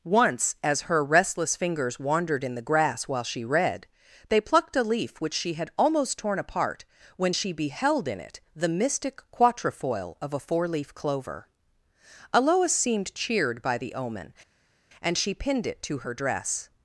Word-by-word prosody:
Once, 200 - +4
as 145 -1 +2
her 160 -4 +2
restless 165 +2 +4
fingers 155 -9 -2
wandered 150 0 0
in 125 -2 -4
the 120 - -7
grass 155 +3 +2
while 130 -3 -2
she 120 0 -5
read 155 +9 +1 0.4
they 215 -2 +4
plucked 330 +4 +3
a 255 - +4
leaf 225 -5 -3
which 155 -1 -3
she 175 - -1
had 165 0 -6
almost 290 -2 +3
torn 205 -2 -2
apart, - - -3 0.3
when 185 -1 0
she 185 +1 0
beheld 230 - 0
in - - -4
it - - -15
the 170 +2 0
mystic 265 - -1
quatrefoil 130 - +1
of 145 0 -8
a 145 - -2
four 170 +5 -1
leaf 155 -4 -5
clover! 140 -3 -5 0.8
Alois 325 - +5
seemed 215 -7 +1
cheered 125 - 0
by 125 -1 0
the 130 0 -9
omen, 115 - -8 0.7
and 170 0 0
she 200 -2 +1
pinned 265 +1 -2
it - - -6
to 150 -4 -4
her 120 -1 -7
dress. 135 +3 -2
165 Hz, 170 wpm, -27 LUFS, 140-220 Hz, 0.8 s, Alois